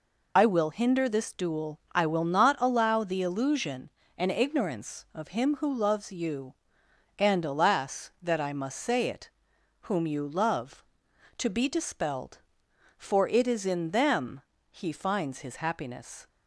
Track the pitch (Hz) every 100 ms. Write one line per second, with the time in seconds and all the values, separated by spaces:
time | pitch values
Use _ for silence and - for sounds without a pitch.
0 | _ _ _ 185 220 170 156 175 240 254
1 | 262 214 - - 175 156 156 151 _ 180
2 | 160 160 170 190 247 285 254 240 220 220
3 | 202 185 180 185 269 294 151 131 - _
4 | _ - 185 160 277 302 185 113 - -
5 | - - 208 208 269 285 294 254 208 214
6 | - 180 165 139 131 - _ _ _ _
7 | _ - 208 185 160 143 180 180 135 -
8 | - _ 175 160 143 143 135 - - 247
9 | 165 95 - _ _ _ _ _ - 185
10 | 165 147 147 160 226 143 131 - _ _
11 | _ _ - - 240 190 269 339 - -
12 | 160 135 - - _ _ _ _ _ _
13 | - 196 190 226 247 233 190 175 165 202
14 | 294 196 123 139 _ _ _ - - -
15 | 190 202 143 127 131 - 160 - 135 123
16 | - - - _